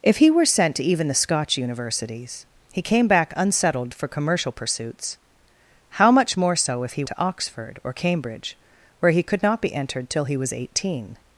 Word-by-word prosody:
If 220 - +5
he 310 +1 +8
were 335 +1 +4
sent 165 - +4
to - - -3
even 170 -3 0
the 140 - -2
Scotch 150 +2 +2
Universities, 120 -1 -6 0.2
he 185 - -4
came 230 +6 +3
back 175 -6 +4
unsettled 160 -9 +1
for 145 - -7
commercial 150 -1 -2
pursuits: 115 0 -5 0.8
how 215 +4 +7
much 260 -4 +5
more 180 -1 +1
so 125 -6 0
if 125 - -8
he 145 - -4
to - - -10
Oxford 175 -10 -5
or 125 - -6
Cambridge, 150 -7 -4 0.4
where 175 0 +5
he 175 +2 +3
could 195 +3 -3
not 215 +2 +2
be 200 - -3
entered 130 -3 -6
till 150 +1 -2
he 140 -1 -3
was 130 -1 -3
eighteen? 125 - -5
155 Hz, 190 wpm, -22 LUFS, 125-185 Hz, 0.8 s, he